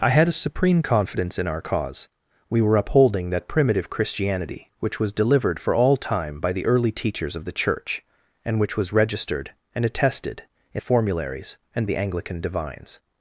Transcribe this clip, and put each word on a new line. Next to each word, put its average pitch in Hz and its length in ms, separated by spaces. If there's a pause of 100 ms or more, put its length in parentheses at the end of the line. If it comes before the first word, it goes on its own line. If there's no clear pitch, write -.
I 123 60
had 151 180
a - 160
supreme 180 380
confidence 95 560
in 90 100
our 80 140
cause; 71 480 (400)
we 117 100
were 107 160
upholding 101 540
that - 180
primitive 120 440
Christianity 98 880
which - 200
was 107 140
delivered 113 460
for 92 160
all 127 200
time 78 440
by 87 140
the 92 120
early 120 260
teachers 82 440
of 80 100
the - 60
Church, - 520 (400)
and 110 160
which 104 160
was 98 180
registered 104 580 (240)
and 117 100
attested - 560 (320)
in 117 80
formularies 85 800 (160)
and 117 100
the 98 100
Anglican 87 460
divines. 85 580 (200)